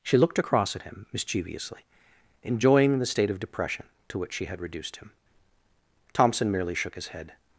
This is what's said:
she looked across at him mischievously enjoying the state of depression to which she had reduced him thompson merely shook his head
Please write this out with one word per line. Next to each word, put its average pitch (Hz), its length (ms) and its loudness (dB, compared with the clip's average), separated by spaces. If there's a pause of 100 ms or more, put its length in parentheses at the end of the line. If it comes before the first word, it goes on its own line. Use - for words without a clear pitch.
she - 140 4
looked 127 220 4
across 117 380 0
at - 80 -12
him - 280 -16
mischievously - 680 -6 (640)
enjoying 135 560 4
the 123 60 0
state 104 240 0
of 95 100 -4
depression - 460 -6 (220)
to - 100 -8
which 90 160 -6
she 90 120 -6
had 87 160 -10
reduced 80 360 -10
him - 140 -20 (1000)
thompson 117 380 4
merely 90 220 0
shook - 220 -6
his - 120 -12
head 80 260 -14 (240)